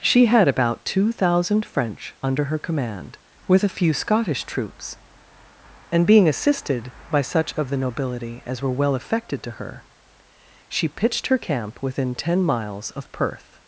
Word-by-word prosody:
She 245 0 +7
had 230 -4 +6
about 120 -3 +1
two 200 +4 +1
thousand 185 0 +2
French 120 - -5
under 135 +2 0
her 155 +2 -2
command, 130 - -5 0.3
with 185 +2 +6
a - - +3
few 175 -4 +1
Scottish 210 - 0
troops; - - -7 0.9
and 170 0 +3
being 210 -5 +8
assisted 140 - -1 0.2
by 145 -2 +4
such 160 +3 -1
of 150 -4 -1
the 140 - -2
nobility 125 -2 -4
as 130 +2 -6
were 135 - 0
well 140 +1 +1
affected 225 - -4
to - - -7
her, - - -11 0.9
she 165 - 0
pitched 215 +10 -1
her 260 - +4
camp 125 - -5
within 130 -1 -2
ten 170 +8 0
miles 110 - -2
of - - -11
Perth. - - -5
145 Hz, 160 wpm, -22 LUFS, 125-185 Hz, 0.9 s, being